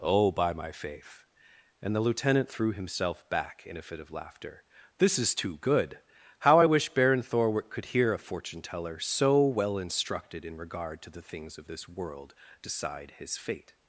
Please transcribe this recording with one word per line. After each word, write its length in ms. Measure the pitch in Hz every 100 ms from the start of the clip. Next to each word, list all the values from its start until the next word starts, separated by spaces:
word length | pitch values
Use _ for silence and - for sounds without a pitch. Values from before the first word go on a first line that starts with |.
Oh, 280 | 78 98 101
by 200 | 87 87
my 200 | 82 80
faith!", 540 | - 76 71 - - _ _ _ - _ _
and 140 | 98
the 40 | 107
lieutenant 500 | 113 113 139 135 127
threw 220 | - 110
himself 580 | 101 92 - 90 85 _
back 380 | 85 73 - -
in 100 | 85
a 60 |
fit 160 | - 80
of 100 | 76
laughter," 540 | 78 78 - 80 - _ - - _
this 220 | 190 -
is 160 | 113
too 220 | - 98 78
good! 420 | 127 139 80 - _ _ - _
How 200 | 139 165
I 60 |
wish 260 | 165 151 -
Baron 340 | - 131 131
Thorwick 460 | 117 117 113 107 -
could 160 | - -
hear 280 | 123 120
a 60 | 98
fortune 420 | - 87 - 85
teller 380 | - 87 85 80
so 440 | - - 139 143
well 320 | 139 113 101 98
instructed 680 | 90 - - 90 - 85 82
in 100 | 80
regard 460 | 82 85 82 80
to 80 | -
the 120 | 85
things 360 | - 85 78 -
of 120 | 76
this 200 | 80 -
world 480 | 87 85 71 69 - - -
decide 500 | - - 73 73 73 -
his 180 | 73 -
fate. 380 | - 92 - _